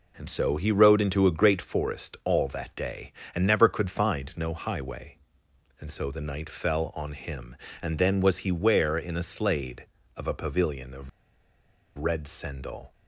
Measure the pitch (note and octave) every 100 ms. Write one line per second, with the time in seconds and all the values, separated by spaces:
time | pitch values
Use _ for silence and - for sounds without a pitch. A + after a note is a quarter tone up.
0 | _ - - - C2+ D2+ G2+ G2+ G#2+ G#2
1 | G2+ G2 F#2+ D#2+ G#2+ G2 - F#2+ C#2 G#1
2 | - - - F2 C#2 C#2 C#2 - C2 G1+
3 | - - - F2 F#2 G#2+ A2+ - G2+ -
4 | G#2+ D2 C#2 - D#2+ D#2+ - E2+ C2 A#1+
5 | - - _ _ _ _ _ _ D2+ -
6 | C#2+ C#2+ D2+ D2 D#2 - F2 D#2 D#2 D#2
7 | D2 C#2+ - C#2+ A#1+ B1 - - E2 D#2+
8 | F#2 G2 F#2+ F#2 G2 E2+ G#2 G2+ D2+ D#2+
9 | E2 E2 - - G#2+ D#2 C2 B1 - _
10 | _ - D2+ D2 D2+ D#2 E2 C#2 B1+ C2
11 | C2+ _ _ _ _ _ _ _ _ -
12 | D#2+ E2 D2 - D2 C2+ C2+ A1 - _